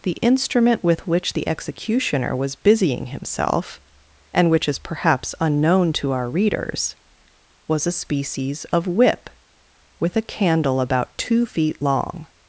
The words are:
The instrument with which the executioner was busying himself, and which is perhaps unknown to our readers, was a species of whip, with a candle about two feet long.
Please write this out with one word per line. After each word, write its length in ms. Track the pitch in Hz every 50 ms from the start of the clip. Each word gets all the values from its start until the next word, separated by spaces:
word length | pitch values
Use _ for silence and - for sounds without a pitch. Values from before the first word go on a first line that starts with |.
| -
The 140 | 190 - - -
instrument 600 | 233 254 262 - - - 240 233 240 240 - -
with 220 | 170 165 - -
which 280 | 185 165 180 - - -
the 140 | - -
executioner 880 | - 160 - - - 143 - - - 214 254 - - - 135 123 - 123
was 200 | 127 135 139 135
busying 520 | _ _ 202 226 220 202 147 127 - -
himself, 720 | 120 131 - - - - - - - - 170 185 - - - _ _ _ - _ _ _ _ _ _ -
and 160 | 180 180 165
which 180 | 160 156 -
is 120 | - 143 -
perhaps 560 | - - 165 - - 170 139 123 - - - -
unknown 540 | 165 156 147 147 151 160 185 190 180 165 151
to 180 | - - 135
our 180 | 135 127 123 120
readers, 680 | 127 175 214 214 - - - - - - - - - _ _ _ _ _ _ _ _ _ _ _ _ _ _
was 180 | - 160 151 -
a 60 | 151
species 760 | - - - - 151 143 139 - - 139 131 135 139 - - - -
of 140 | 170 170
whip, 420 | 196 170 202 254 208 - - _ - - _ _ _ _ _ _ _ _ _ _ _ _ _
with 180 | - 175 -
a 40 | 220
candle 600 | 220 - - - 202 175 165 165 151 139 131 131
about 360 | 127 127 127 127 123 - _
two 280 | - - - 233 233 240
feet 380 | - - 170 156 156 - -
long. 460 | 147 139 139 127 - - - 165 156 _ _ _ _